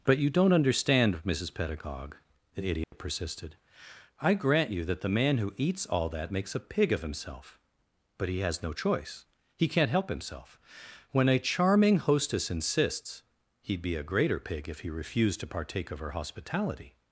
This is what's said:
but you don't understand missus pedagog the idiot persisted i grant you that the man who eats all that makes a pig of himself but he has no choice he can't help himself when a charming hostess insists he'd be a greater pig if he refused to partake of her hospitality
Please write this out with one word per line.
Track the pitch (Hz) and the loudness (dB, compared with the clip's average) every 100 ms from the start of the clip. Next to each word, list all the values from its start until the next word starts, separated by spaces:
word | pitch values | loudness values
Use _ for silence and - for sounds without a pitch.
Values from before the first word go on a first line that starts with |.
but | - 139 | 2 2
you | 143 | 4
don't | 180 190 | 4 6
understand | 175 135 120 - 135 113 85 | 6 4 2 4 6 4 2
missus | 92 80 87 | -2 -2 -4
pedagog | - 78 78 - 67 69 - _ _ _ | -4 -4 -4 -6 -8 -10 -14 _ _ _
the | - 95 | -6 -2
idiot | 80 80 - | -2 -4 -8
persisted | 87 - 85 - 80 - _ - - - - _ | -8 -6 -8 -8 -14 -16 _ -20 -20 -20 -20 _
i | 151 | 0
grant | 202 135 151 151 | 2 4 2 2
you | 92 | -2
that | 80 90 | -2 -2
the | 98 | 0
man | 104 139 127 | 2 4 2
who | 101 - | 0 -2
eats | 147 185 | -2 -2
all | - 92 82 | -2 0 0
that | 78 82 | -4 -4
makes | 98 98 | -4 -4
a | - - | -8 -4
pig | - 202 | 0 2
of | 95 | 2
himself | 78 71 - 67 - - _ _ _ _ _ - | -2 -8 -10 -14 -18 -20 _ _ _ _ _ -4
but | 92 | -2
he | 92 | 0
has | 92 80 | -2 -2
no | 82 | -4
choice | 78 196 196 - - _ _ _ _ | -2 -2 -2 -6 -16 _ _ _ _
he | 160 | 0
can't | 175 135 | 2 2
help | 165 190 | 0 -2
himself | 73 - 69 - - _ - - - _ | -8 -8 -14 -16 -20 _ -20 -20 -20 _
when | 135 131 | 2 4
a | 127 | 4
charming | - - 185 208 208 190 | 0 2 4 6 6 4
hostess | 143 147 - 98 - | 4 2 2 -2 -2
insists | 85 - - 110 - - - _ _ _ _ | -4 -2 0 0 -2 -12 -18 _ _ _ _
he'd | - 92 | -6 -4
be | 90 80 | -2 -4
a | |
greater | 76 98 151 87 | 0 0 2 0
pig | - 80 76 | -4 -8 -8
if | 78 | -10
he | 87 | -8
refused | 80 - 117 110 90 | -8 -4 2 2 0
to | 76 | -6
partake | 87 78 98 85 | -8 -6 -6 -6
of | 80 | -8
her | 78 | -6
hospitality | 82 76 - - 175 202 82 - _ _ | -6 -8 -12 -6 -4 -4 -6 -14 _ _